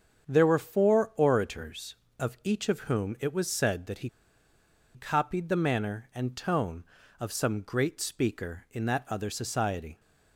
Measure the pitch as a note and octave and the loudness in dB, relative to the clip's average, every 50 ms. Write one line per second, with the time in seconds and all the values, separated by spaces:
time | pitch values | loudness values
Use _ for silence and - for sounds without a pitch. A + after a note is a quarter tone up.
0 | _ _ _ _ _ - C3 D#3 E3 D#3+ E3 D3+ - - - G3+ G3 G#3 G#3+ A3 | _ _ _ _ _ 2 6 6 6 8 6 2 0 -2 0 4 4 6 6 4
1 | A3 - _ - D3+ C#3+ C3 A2 G2 - - E2 D#2+ D#2 - - - - - _ | 2 0 _ 2 4 6 6 4 2 0 -6 -12 -12 -12 -12 -14 -14 -14 -16 _
2 | _ _ _ - C3+ A#2+ - _ _ F#3+ G#3+ G#3 - - F#3 - - - C3 G#2+ | _ _ _ -4 -4 -4 -4 _ _ -2 -2 0 0 -2 -2 -2 -2 -2 -2 0
3 | G2 G2 A2+ - C3+ D3 C#3+ F3+ F2+ - - - C#3+ A2 F#2 F2 F2+ G2 G2 - | 0 -4 -6 -4 -6 -4 -2 -2 -4 -4 -2 0 2 2 0 -2 -6 -10 -8 -8
4 | - A#2+ _ _ _ _ _ _ _ _ _ _ _ _ _ _ _ _ _ - | -8 -10 _ _ _ _ _ _ _ _ _ _ _ _ _ _ _ _ _ -18
5 | - - - D3 D3 - - F3+ E3+ E3 F#3 F3 E3 D3 B2+ A2 G#2 G#2 G#2 G#2+ | -8 0 0 0 0 0 -4 -4 -2 0 0 2 2 2 2 2 0 -2 -4 -6
6 | A2+ _ _ B2+ B2+ B2+ B2+ - - F#3 F3+ D#3 A2+ F2 D#2+ E2+ - _ _ _ | -10 _ _ -4 -4 -4 -4 -6 -2 0 2 2 0 0 -4 -10 -14 _ _ _
7 | - _ _ _ A#2+ G#2+ - - - A#2+ G#2+ G#2 F#2+ - - B2 C3+ E3 - - | -20 _ _ _ -8 -6 -4 -2 0 0 0 -2 -6 -4 0 0 0 0 -2 -6
8 | - - - - C3+ A2 - - F#2+ F2 E2+ F2 - _ - A#2 A2 A#2 B2 C#3 | -10 -10 -2 0 -2 -2 0 -4 -10 -10 -10 -12 -16 _ -8 -4 -2 -2 -2 -2
9 | C3+ - A2 G2+ G#2 G#2 - - A#2+ - - C3 A2 G#2 F#2+ F2 D#2+ D#2 D#2 _ | -4 -6 -6 -4 -4 -6 -6 -6 -8 -4 -2 0 0 0 -2 -4 -8 -12 -16 _
10 | _ _ _ _ _ _ _ | _ _ _ _ _ _ _